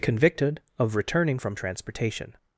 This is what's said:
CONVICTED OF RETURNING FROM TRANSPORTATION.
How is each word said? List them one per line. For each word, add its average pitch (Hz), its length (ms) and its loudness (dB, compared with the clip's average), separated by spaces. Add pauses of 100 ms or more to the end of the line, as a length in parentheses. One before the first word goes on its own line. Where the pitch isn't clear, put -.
CONVICTED 143 600 2 (160)
OF 110 180 0
RETURNING 139 440 2
FROM 104 180 -4
TRANSPORTATION. 104 800 -6 (240)